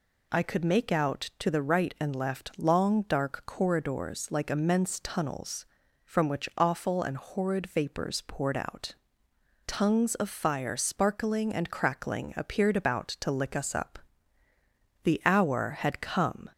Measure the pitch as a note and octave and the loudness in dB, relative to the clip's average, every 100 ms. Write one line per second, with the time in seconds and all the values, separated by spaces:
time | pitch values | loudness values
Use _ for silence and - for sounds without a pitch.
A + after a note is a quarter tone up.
0 | _ _ _ E3 F3 F3 E3 G3 - D#3+ | _ _ _ -2 0 0 2 2 2 2
1 | C#3+ - - _ F#3+ D#3 C#3 F3 F3 - | 2 -2 -8 _ 0 0 2 2 0 -2
2 | D3+ C3 C3 C3 - - D#3+ E3+ G3 G#3+ | -2 0 -2 -4 -12 0 4 6 6 4
3 | G3+ C#3+ C#3 - - - F#3 E3 D3 C3 | 4 2 2 -4 -12 0 2 2 0 -4
4 | E2 - - D3+ D3 D3 D#3+ F#3 F#3 - | -4 -8 -4 -4 0 0 4 4 2 -4
5 | - - D3+ - - - - _ _ _ | -4 -4 -4 -6 -8 -12 -12 _ _ _
6 | _ - D#3 C#3 - - E3+ E3+ - F3+ | _ 0 2 0 -6 2 2 2 0 0
7 | - C3+ - - F#3+ F#3+ F#3 E3 C#3+ - | -2 -4 -6 -4 0 0 0 -2 -2 -4
8 | - - - - C#3 C#3 - - - - | -6 -6 -8 -4 -2 -2 -6 -8 -16 -16
9 | _ _ _ _ _ _ - - G3+ A3 | _ _ _ _ _ _ -10 0 2 4
10 | A#3 - G#3 - D#3+ C#3 B2+ A2 - - | 2 0 -4 -2 -2 0 -4 -2 -4 2
11 | G3+ G#3 A3 A3 A3 - E3+ - C#3 C3+ | 0 2 -2 0 0 -2 -4 0 -2 -2
12 | - G#2 - - - - G#3 G3+ C#3 B2 | -4 -4 -4 -8 -4 2 2 4 0 -2
13 | - - - C3+ C#3 C#3+ C#3 - - - | -6 -6 -2 -2 -2 -4 -4 -4 -6 -12
14 | - _ _ _ _ _ _ _ _ _ | -20 _ _ _ _ _ _ _ _ _
15 | F3+ D#3 - G3 E3 A#2+ A2 D3+ D3 - | 0 2 4 4 4 2 -2 -2 -2 -2
16 | - - D3+ - - | -4 0 0 -2 -16